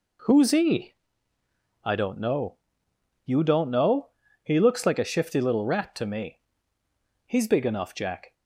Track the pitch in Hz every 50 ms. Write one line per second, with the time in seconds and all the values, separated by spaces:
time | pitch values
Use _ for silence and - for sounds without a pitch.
0 | _ _ _ _ - - 262 294 277 233 285 311 339 320 190 - - - _ _
1 | _ _ _ _ _ _ _ _ _ _ _ _ _ _ _ _ _ 110 104 101
2 | 104 95 92 - 107 117 135 147 123 90 - _ _ _ _ _ _ _ _ _
3 | _ _ _ _ _ - 127 143 160 156 151 156 165 127 123 123 139 190 247 285
4 | - _ _ _ _ _ _ _ _ - 151 156 202 247 240 - - 185 143 127
5 | 117 - - 170 156 - - 143 123 127 120 107 104 117 165 202 180 - _ -
6 | 117 104 104 110 107 82 _ _ _ _ _ _ _ _ _ _ _ _ _ _
7 | _ _ _ _ _ _ - 254 226 214 233 151 123 120 107 101 90 - - -
8 | 104 95 90 - - - _ _ _